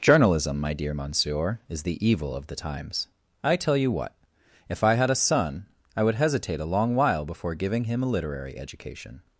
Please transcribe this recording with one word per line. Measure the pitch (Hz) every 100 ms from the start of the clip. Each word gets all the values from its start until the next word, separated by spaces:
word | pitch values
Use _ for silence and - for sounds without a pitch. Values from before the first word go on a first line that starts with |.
Journalism, | - 156 113 82 73 71
my | 73
dear | 76 73
Monsieur, | 73 69 73 76 73 85 113 _
is | 80
the | 82 80
evil | 110 98 73
of | 64 71
the |
times. | - 78 67 - - - _ _ _
I | 139 180
tell | - 143
you | 131
what, | 85 60 _ _ _ _ _ -
if | 101
I | 110 113
had | 127
a | 131
son, | - 147 78 73 - _ _ -
I |
would | 110 113
hesitate | 156 135 - 78
a | 76
long | 95 117
while | 120 139 82
before | 76 82 87
giving | 82 95 117
him | 113 120
a | 131
literary | 101 76 69 67 65
education. | 69 - - - - - _